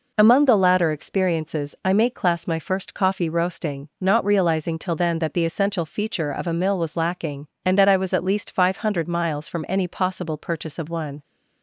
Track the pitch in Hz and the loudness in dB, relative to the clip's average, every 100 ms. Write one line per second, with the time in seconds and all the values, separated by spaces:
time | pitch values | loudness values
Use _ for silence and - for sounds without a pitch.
0 | _ - 214 262 277 208 185 185 165 151 | _ 4 6 6 6 6 4 4 2 -2
1 | - 190 185 165 156 156 147 - 185 196 | -4 0 0 0 -2 -4 -4 -4 0 2
2 | 240 - 185 170 - 160 - 185 - - | 2 0 -2 0 -2 -4 -2 -4 -4 -2
3 | 190 - 165 170 175 - 156 139 143 _ | -2 0 -2 0 -2 -2 -4 -6 -12 _
4 | 185 220 208 202 175 160 165 160 - 165 | 0 2 2 2 2 0 -2 -4 -4 0
5 | 175 165 156 175 165 - 202 190 160 - | 0 0 -2 0 -2 0 -2 0 -4 -4
6 | 214 - 151 - 165 170 185 190 165 - | -4 -2 -4 -2 -2 0 0 0 -2 -2
7 | 165 175 156 139 151 _ 185 190 196 190 | -2 -2 -6 -6 -12 _ 0 2 4 2
8 | 185 190 185 208 - - 185 190 214 180 | 0 0 0 -2 -2 0 0 0 -2 -2
9 | 165 170 170 147 - 165 - 190 180 - | -2 -2 -2 -4 -4 -6 -2 -2 -2 -2
10 | 190 - 160 156 - 165 160 - 151 165 | -4 -2 -6 -6 -4 -6 -6 -6 -6 -4
11 | 151 139 _ _ _ _ | -6 -8 _ _ _ _